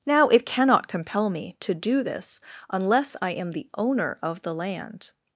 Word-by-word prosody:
Now 290 0 +6
it 235 +1 +7
cannot 255 -1 +4
compel 195 +5 -2
me 175 0 -7
to 195 - -1
do 225 +11 0
this - - -4 0.3
unless 225 +9 +2
I 185 - -1
am 175 0 -5
the 280 - -8
owner 245 +4 0
of 165 +3 -5
the 170 - -5
land. 190 +4 -7
205 Hz, 180 wpm, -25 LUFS, 180-255 Hz, 0.3 s, it